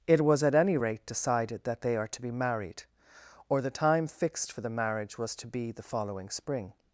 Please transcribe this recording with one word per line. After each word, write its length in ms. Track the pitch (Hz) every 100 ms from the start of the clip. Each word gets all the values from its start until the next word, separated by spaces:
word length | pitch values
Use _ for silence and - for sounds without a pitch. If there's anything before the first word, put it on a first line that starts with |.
| -
It 140 | 160
was 220 | 151 147
at 120 | 147
any 220 | 147 190 156
rate 280 | 113 110 -
decided 580 | 113 - 120 113 110
that 180 | - 117
they 140 | 123 113
are 120 | 110
to 140 | -
be 80 | 123
married, 540 | 120 127 113 92 - - _ _ - - - _
or 120 | 139
the 100 | 131
time 380 | - 156 160 156
fixed 440 | - 165 - -
for 80 | -
the 100 | 113
marriage 480 | 113 113 110 104 -
was 180 | 113 -
to 100 | 120
be 260 | 123 117
the 100 | 110
following 480 | - 117 104 98 98
spring. 420 | - - 135 101 - _